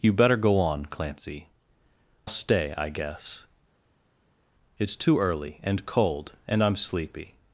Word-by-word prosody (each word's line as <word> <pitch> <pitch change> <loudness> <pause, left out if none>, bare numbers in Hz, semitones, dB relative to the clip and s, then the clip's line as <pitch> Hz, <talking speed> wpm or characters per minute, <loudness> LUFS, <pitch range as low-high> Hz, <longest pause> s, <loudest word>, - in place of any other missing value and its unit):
You 110 - +7
better 120 +5 +6
go 110 -3 +4
on, 75 -5 0
Clancy. 75 0 -9 0.8
Stay, 75 -1 +1
I 75 0 -2
guess. 75 0 -8 1.3
It's 105 0 -1
too 155 +6 +4
early 75 -5 -2
and 100 -1 -2
cold, 75 +1 0
and 110 0 +3
I'm 105 -1 +4
sleepy. 95 -5 -4
85 Hz, 125 wpm, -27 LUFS, 75-105 Hz, 1.3 s, You